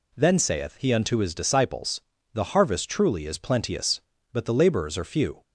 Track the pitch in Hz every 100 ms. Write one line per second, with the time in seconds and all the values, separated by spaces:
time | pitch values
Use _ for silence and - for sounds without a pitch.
0 | _ - 151 185 - 78 71 - 131 113
1 | 107 117 95 82 80 135 127 - - -
2 | _ _ _ 110 98 190 175 87 - -
3 | 202 92 76 80 - 127 - 85 - -
4 | _ _ _ 120 - 120 185 117 76 85
5 | 87 160 98 - _